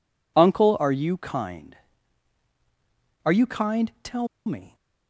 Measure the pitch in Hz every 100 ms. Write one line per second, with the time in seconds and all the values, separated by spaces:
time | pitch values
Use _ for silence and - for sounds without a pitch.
0 | _ _ _ 156 180 - 214 208 147 135
1 | 156 185 - 135 98 85 73 - _ _
2 | _ _ _ _ _ _ _ _ _ _
3 | _ _ 156 190 247 - 214 226 226 _
4 | - 247 240 _ 226 117 95 _ _ _